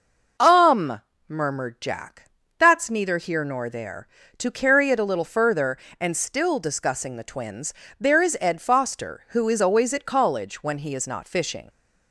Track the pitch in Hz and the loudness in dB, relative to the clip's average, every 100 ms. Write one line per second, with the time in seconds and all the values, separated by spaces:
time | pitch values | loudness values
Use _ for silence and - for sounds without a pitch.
0 | _ _ _ _ 285 349 339 240 151 107 | _ _ _ _ 6 8 8 4 0 -6
1 | _ _ _ 156 143 135 127 117 - 104 | _ _ _ -4 -4 -4 -8 -8 -8 -6
2 | - - _ _ _ _ 339 330 - 220 | -10 -20 _ _ _ _ 4 4 0 -4
3 | 190 170 - 165 147 131 120 117 107 95 | -2 -4 -2 -4 -4 -6 -8 -8 -10 -12
4 | - _ _ _ 247 - 262 277 277 233 | -18 _ _ _ -6 -2 4 4 4 0
5 | 202 180 160 226 233 170 135 131 - - | 0 -2 -2 0 2 2 -2 -4 -14 -8
6 | 175 165 - 269 349 277 160 - 147 127 | -6 -4 -6 -2 -2 -2 -4 -4 -4 -4
7 | 135 120 - 135 113 101 151 - - - | -8 -12 -12 -10 -10 -10 -12 -12 -20 -4
8 | 262 302 359 233 175 165 - 254 262 - | 2 4 2 0 -2 -2 0 0 0 -8
9 | 87 - _ 233 226 226 185 220 247 285 | -12 -12 _ -2 0 2 2 2 0 -4
10 | - 269 220 123 98 - 147 147 151 135 | -2 0 0 -2 -8 -8 -8 -6 -6 -8
11 | 131 107 - 180 156 90 58 _ _ _ | -6 -10 -6 -6 -4 -10 -18 _ _ _
12 | _ | _